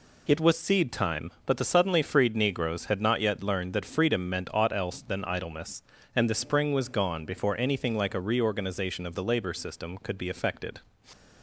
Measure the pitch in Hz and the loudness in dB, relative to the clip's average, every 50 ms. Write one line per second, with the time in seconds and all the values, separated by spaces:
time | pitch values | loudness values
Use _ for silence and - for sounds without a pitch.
0 | _ - - - _ - 147 - 160 165 160 - - - 196 196 165 120 - - | _ -20 -20 -10 _ 2 2 6 6 4 4 4 0 2 2 2 2 0 0 -2
1 | 101 85 80 78 82 85 - _ _ - 131 - 127 - - 175 185 196 185 165 | -2 0 0 -4 -6 -8 -12 _ _ -2 0 0 0 4 4 4 4 4 2 0
2 | 151 - - 147 127 117 110 110 107 104 87 - 82 80 82 85 - - 107 98 | 0 4 4 4 4 4 4 2 2 2 2 0 -2 -2 -2 -4 0 -2 0 2
3 | 107 107 113 - 104 104 101 87 95 101 101 92 87 90 92 104 - - - - | 2 2 2 4 2 0 0 0 0 0 0 0 -2 0 -2 -2 -2 0 0 2
4 | 160 156 110 92 90 90 92 92 90 - - 107 110 - - 101 92 90 87 - | 2 4 2 2 0 -2 -2 -4 -4 -2 0 2 2 2 2 0 -2 -2 -4 -8
5 | - - 101 98 - - 90 90 92 82 78 80 82 - - - _ - - - | -6 -6 -4 -4 -2 -4 -4 -4 -4 -6 -8 -10 -10 -10 -12 -16 _ -20 -20 -20
6 | - _ _ 127 120 110 110 - - - - 147 147 147 143 135 127 123 - 107 | -20 _ _ 2 2 2 2 -2 -2 0 0 2 2 2 0 0 -2 0 0 0
7 | 98 90 82 80 80 - 95 - - 104 92 92 123 139 139 123 - 123 113 107 | 0 2 0 -4 -4 -6 -6 -2 0 0 0 0 0 0 0 -2 -2 -2 0 0
8 | 101 98 - 92 92 104 120 123 117 110 98 104 95 92 87 101 95 92 - - | -2 -2 -2 -4 -2 0 0 2 2 0 0 -2 -4 -4 -2 -2 -4 -4 -4 -4
9 | 90 87 85 95 92 107 120 120 101 90 82 - - 85 - - 82 82 90 95 | -6 -6 -4 -4 0 0 0 0 0 -4 -6 -6 -8 -10 -10 -8 -10 -10 -10 -8
10 | - - 98 95 92 87 87 - - 101 - - - - - - - _ _ _ | -8 -8 -6 -4 -4 -6 -4 -2 -2 -4 -2 -4 -10 -10 -10 -14 -20 _ _ _
11 | _ - - - - - - - | _ -20 -20 -20 -20 -20 -20 -20